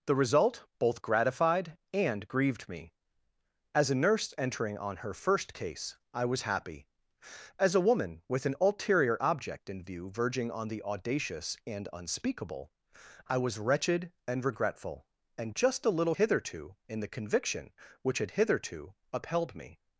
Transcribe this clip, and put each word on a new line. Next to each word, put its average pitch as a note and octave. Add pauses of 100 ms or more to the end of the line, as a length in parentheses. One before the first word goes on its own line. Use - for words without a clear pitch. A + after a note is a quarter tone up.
The C#3
result C#3+ (140)
both A#2+
gratified D#3+ (160)
and B2
grieved C3
me. E2 (840)
As C#3+
a C3
nurse G#3
entering A#2
on G2
her G2+
first -
case - (120)
I B2
was B2+
happy; F#2 (720)
as F#3+
a F3+
woman G#2+
with C3
an C3+
ulterior F3+
object C#3
in F#2+
view F2+
verging A#2
on A2
the G#2+
audacious G2+ (120)
and G2+
unspeakable, E2+ (560)
I C3
was B2
wretched E3+ (160)
and B2+
regretful G#2 (320)
and A2+
just -
a A3
little E3
hitherto C3+ (100)
in A2
the G#2
conviction - (300)
which C3
had -
hitherto A2 (200)
upheld E3
me. G2+ (200)